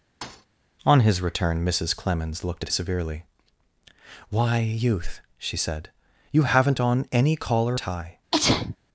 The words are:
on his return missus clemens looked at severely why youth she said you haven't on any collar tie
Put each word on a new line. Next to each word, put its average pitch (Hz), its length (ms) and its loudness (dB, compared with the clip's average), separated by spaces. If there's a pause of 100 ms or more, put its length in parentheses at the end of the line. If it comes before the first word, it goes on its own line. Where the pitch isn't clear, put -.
(880)
on 143 140 8
his 101 200 4
return 85 420 0
missus 85 300 -2
clemens 80 500 -2
looked 87 220 -4
at - 80 -6
severely 85 540 -4 (1040)
why 117 300 2
youth 110 600 0 (160)
she - 220 -8
said 78 320 -6 (420)
you 151 120 4
haven't 131 360 2
on 123 320 0
any 143 240 2
collar 120 440 -2
tie 87 380 -8 (800)